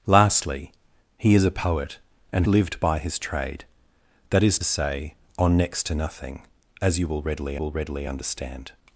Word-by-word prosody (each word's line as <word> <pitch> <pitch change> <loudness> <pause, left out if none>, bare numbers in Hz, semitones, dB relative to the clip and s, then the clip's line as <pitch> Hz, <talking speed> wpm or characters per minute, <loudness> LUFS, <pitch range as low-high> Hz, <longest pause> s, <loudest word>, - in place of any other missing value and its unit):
Lastly, 100 - +5 0.5
he 105 -2 +5
is 100 - +6
a 95 - +3
poet, 90 -3 -3 0.3
and 90 -1 +2
lived 100 -3 +3
by 80 -1 +1
his 75 - -4
trade - - -6 0.7
that 95 0 +5
is 105 -4 +5
say, 70 +2 -1 0.2
on 90 -1 +4
next 90 0 0
to 85 - -2
nothing, 75 -4 -7 0.4
as 95 -3 +2
you 90 -2 -1
will 75 -1 -3
readily 75 -2 -5
will 75 -1 -4
readily 75 -2 -6
understand. 65 -1 -7
80 Hz, 160 wpm, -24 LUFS, 70-95 Hz, 0.7 s, is